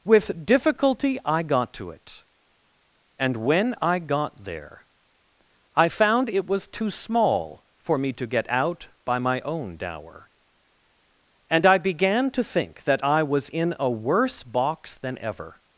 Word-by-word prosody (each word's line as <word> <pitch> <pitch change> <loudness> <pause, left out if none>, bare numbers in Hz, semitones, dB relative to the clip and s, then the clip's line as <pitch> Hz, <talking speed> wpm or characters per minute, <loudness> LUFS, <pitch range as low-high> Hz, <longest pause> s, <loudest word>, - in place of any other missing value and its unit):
With 200 -6 +3
difficulty 270 +1 +3
I 160 +2 +1
got 125 -7 0
to 90 -4 -11
it, 80 - -20 1.0
and 130 -2 0
when 170 - +2
I 175 +3 +1
got 150 - -4
there, 75 -6 -12 0.9
I 165 +3 +6
found 220 +7 +3
it 195 -4 -1
was 195 0 -1
too 220 -1 -5
small 200 - -1
for 160 -4 -1
me 135 0 -1
to 125 +1 -6
get 115 -1 -2
out 145 +8 -1 0.2
by 125 0 0
my 130 +1 0
own 145 - -7
dower, 80 -3 -11 1.2
and 165 +3 +6
I 190 +1 +9
began 195 - +1
to 250 -1 -1
think 175 -6 -4
that 140 -2 +2
I 150 +3 +3
was 140 -1 -1
in 165 +2 -2
a 135 -2 0
worse 130 - 0
box 130 +7 -3
than 130 -1 -7
ever. 110 -2 -9
155 Hz, 150 wpm, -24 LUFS, 125-195 Hz, 1.2 s, I